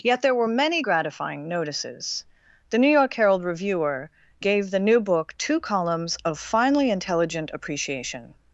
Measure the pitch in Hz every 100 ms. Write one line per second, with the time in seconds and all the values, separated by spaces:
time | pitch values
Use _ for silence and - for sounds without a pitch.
0 | 233 254 277 247 226 233 302 339 240 165
1 | 156 - 151 147 151 175 151 143 - 120
2 | - - - _ _ _ _ 226 277 294
3 | 262 - 208 190 180 170 202 180 147 135
4 | 156 _ _ _ 196 202 196 190 202 233
5 | 196 170 160 - - 320 - 202 170 165
6 | 170 - 165 156 - 220 254 285 269 190
7 | 185 170 170 165 156 151 - 143 - 135
8 | 120 127 117 - _